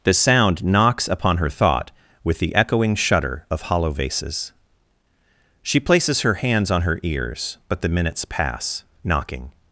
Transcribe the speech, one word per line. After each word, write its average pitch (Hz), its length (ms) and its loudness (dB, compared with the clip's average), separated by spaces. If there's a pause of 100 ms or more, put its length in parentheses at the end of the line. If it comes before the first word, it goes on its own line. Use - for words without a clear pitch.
The 95 100 2
sound 107 500 2
knocks 104 440 2
upon 90 300 0
her 82 120 0
thought 71 420 0 (320)
with 82 160 -2
the - 160 -2
echoing 110 420 2
shudder 71 540 0
of 78 120 -2
hollow 85 300 0
vases. - 600 -6 (1080)
She - 180 0
places 156 420 2
her 110 140 2
hands 107 360 0
on 87 120 2
her 85 200 0
ears, 65 560 -6 (100)
but 104 140 -4
the 90 60 -2
minutes 85 360 0
pass, - 600 -6 (200)
knocking. 69 460 -4 (220)